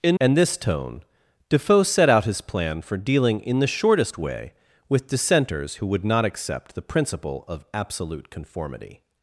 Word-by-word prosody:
In 170 +2 +4
and 130 +4 +4
this 175 0 +4
tone 65 - -5 0.5
Defoe 195 +8 +5
set 185 -5 +5
out 110 0 +6
his 105 -3 -3
plan 80 -2 -5
for 100 - -6
dealing 120 0 +1
in 125 +2 -1
the 140 - +3
shortest 215 - +2
way 75 -5 -8 0.3
with 135 -1 0
Dissenters 130 - +1
who 105 - -7
would 100 0 -2
not 110 +1 +2
accept 100 - -6
the - - -9
principle 70 0 -4
of 80 -5 -11
absolute 95 -6 -7
conformity. - - -12
110 Hz, 170 wpm, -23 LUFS, 85-140 Hz, 0.5 s, out